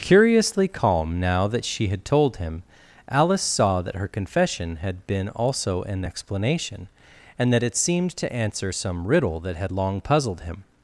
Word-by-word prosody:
Curiously 215 0 +6
calm 85 - 0
now 90 +1 +1
that 120 +2 -3
she 110 - -1
had 100 -1 -4
told 140 +3 +3
him, 80 0 -8 0.4
Alice 165 +9 +3
saw 95 - +3
that 95 - -8
her 100 +1 -5
confession 95 - -2
had 95 +2 -7
been 100 0 -3
also 115 -6 -1
an 95 -2 -6
explanation, 100 - -4 0.5
and 125 0 +2
that 120 0 +4
it 120 - -2
seemed 175 -1 +2
to - - -4
answer 110 -5 -3
some 90 -1 -4
riddle 115 - +2
that 90 -1 -7
had 95 +1 -5
long 95 +1 -2
puzzled 125 - +1
him. 85 +5 -12
100 Hz, 170 wpm, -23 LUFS, 90-140 Hz, 0.5 s, Curiously